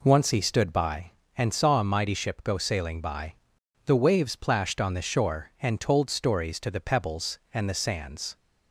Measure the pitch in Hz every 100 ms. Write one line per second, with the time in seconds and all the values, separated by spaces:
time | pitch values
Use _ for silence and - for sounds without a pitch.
0 | 135 143 139 110 - 123 95 90 82 78
1 | 87 _ _ - 117 - 151 135 101 101
2 | 104 98 107 - - 98 - 101 85 82
3 | 80 73 78 - _ _ _ _ - 131
4 | 139 196 135 - - 113 95 - 98 90
5 | - 147 98 78 - _ 131 110 - 143
6 | 139 - 135 95 82 82 - 95 - 131
7 | 80 80 - - _ 117 101 95 - 90
8 | 71 76 - - _ _ _